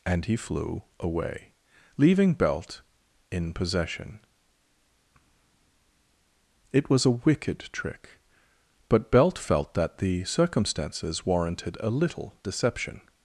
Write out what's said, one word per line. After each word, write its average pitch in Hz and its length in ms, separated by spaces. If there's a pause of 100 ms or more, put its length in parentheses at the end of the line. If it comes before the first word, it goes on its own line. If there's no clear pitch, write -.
And 87 200
he 110 100
flew 82 480 (160)
away, - 540 (440)
leaving 185 360
Belt - 480 (500)
in 82 220
possession. 90 680 (2500)
It 139 180
was 135 180
a 135 40
wicked 120 500 (120)
trick, - 480 (680)
but 113 220
Belt 147 280
felt - 360
that 82 240
the 92 260
circumstances 85 1000
warranted 87 560
a 110 100
little 143 520
deception. - 600 (220)